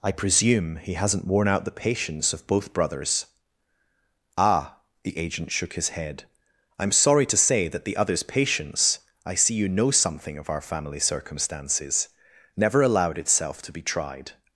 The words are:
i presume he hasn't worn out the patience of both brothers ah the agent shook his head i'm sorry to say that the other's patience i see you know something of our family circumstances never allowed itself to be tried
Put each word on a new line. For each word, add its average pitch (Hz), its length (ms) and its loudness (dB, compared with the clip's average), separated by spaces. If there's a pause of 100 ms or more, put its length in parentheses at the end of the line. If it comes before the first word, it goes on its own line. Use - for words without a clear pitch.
i 98 80 2
presume 98 640 4
he 90 180 -8
hasn't 101 320 0
worn 101 200 4
out 98 180 4
the - 60 -4
patience - 640 -2
of - 140 -12
both 101 260 0
brothers 73 540 -2 (1080)
ah 90 420 2 (240)
the - 140 -6
agent 82 340 -6
shook - 220 -6
his - 160 -4
head 76 360 -8 (540)
i'm 101 120 -2
sorry 143 360 4
to 110 100 0
say 101 300 2
that - 180 -8
the 101 120 -4
other's 101 260 0
patience - 760 0 (260)
i 92 100 -6
see - 180 4
you 104 160 2
know 107 220 2
something 78 460 0
of 76 120 -8
our 76 120 -2
family 73 380 -8
circumstances 73 1080 -2 (480)
never 107 240 4
allowed 92 380 2
itself 78 420 -2
to - 100 -14
be 78 120 -12
tried 69 480 -6 (240)